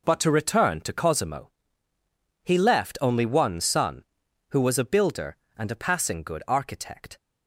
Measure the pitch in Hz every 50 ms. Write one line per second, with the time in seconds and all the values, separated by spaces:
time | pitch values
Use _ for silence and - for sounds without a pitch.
0 | _ - 160 - - 165 147 151 147 - - 226 208 113 80 78 - - - -
1 | - 170 156 - 101 80 76 67 - _ _ _ _ _ _ _ _ _ _ _
2 | _ _ _ _ _ _ _ _ _ - 180 180 190 233 226 127 95 - - -
3 | 143 123 120 120 120 110 123 160 147 110 87 85 - - - 156 131 85 67 64
4 | _ _ _ _ _ _ _ _ _ _ - 139 127 127 127 139 123 - - 202
5 | 208 170 - - 78 71 - _ _ _ _ - 110 104 113 _ - - 180 170
6 | - - 92 82 78 - 80 80 - - - - - - 101 _ - - - -
7 | - - - _ _ _ _ _ _